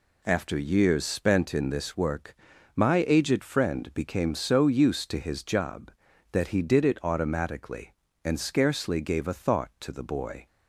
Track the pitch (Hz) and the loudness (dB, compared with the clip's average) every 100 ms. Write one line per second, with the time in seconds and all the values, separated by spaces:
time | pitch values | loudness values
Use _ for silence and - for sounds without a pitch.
0 | _ _ - 87 - 76 71 95 95 78 | _ _ -2 0 0 -4 2 4 4 4
1 | - - - 98 82 80 69 71 - - | 0 -2 2 4 2 -2 -2 -4 -6 -2
2 | 85 73 - _ - - _ - 110 175 | -2 -2 -12 _ -20 -20 _ 0 2 2
3 | - 156 135 120 - 135 113 67 50 - | 4 2 4 -2 0 0 0 -2 -6 -6
4 | 76 98 82 76 - 127 151 123 143 - | -4 -2 -2 -2 0 4 4 4 2 2
5 | - 73 87 71 - 104 78 - - _ | -6 -6 -6 -8 -2 -2 -2 -10 -20 _
6 | _ _ _ 95 85 98 82 135 147 - | _ _ _ -2 0 -2 4 4 4 0
7 | 85 82 78 82 82 73 - 60 - _ | -2 -2 0 -2 -4 -6 -12 -14 -14 _
8 | _ _ 80 80 - - 139 147 - 82 | _ _ -4 -4 -2 2 2 0 -4 -4
9 | 78 82 78 90 - 101 64 _ - - | 0 -2 -2 -4 0 -2 -2 _ -12 -12
10 | 62 73 62 - _ _ | -8 -6 -6 -10 _ _